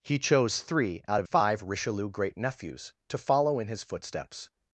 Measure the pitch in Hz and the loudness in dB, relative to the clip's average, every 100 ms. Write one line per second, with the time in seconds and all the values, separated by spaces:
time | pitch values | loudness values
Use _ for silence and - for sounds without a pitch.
0 | - 143 - 143 117 - - 160 107 85 | 0 -2 6 6 6 0 0 0 0 -2
1 | - 104 90 135 104 107 92 98 - 104 | 0 0 2 2 4 0 -2 -4 -2 -2
2 | 101 98 98 - 123 - 85 64 - _ | -4 -2 -2 -2 -6 -4 -12 -10 -16 _
3 | _ 131 - 139 147 139 104 110 - 87 | _ -6 2 4 4 0 -4 -8 -8 -10
4 | - 80 - - - _ _ | -6 -10 -10 -14 -18 _ _